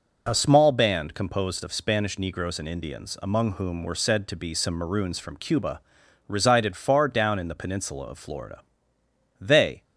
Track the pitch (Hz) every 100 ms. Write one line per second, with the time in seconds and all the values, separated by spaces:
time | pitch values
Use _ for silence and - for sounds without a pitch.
0 | _ _ - 113 - 143 151 123 110 90
1 | 76 - 95 98 92 - 85 - - 107
2 | 101 - 95 90 87 87 78 87 78 60
3 | - - 98 107 113 95 95 85 87 85
4 | - 107 98 87 85 80 - 85 85 104
5 | 92 85 - 73 - 156 80 - _ _
6 | _ _ - 101 123 120 110 90 - 139
7 | 147 117 107 101 85 78 92 98 - 69
8 | 64 - - 73 53 50 _ _ _ _
9 | _ _ _ _ 98 147 87 - _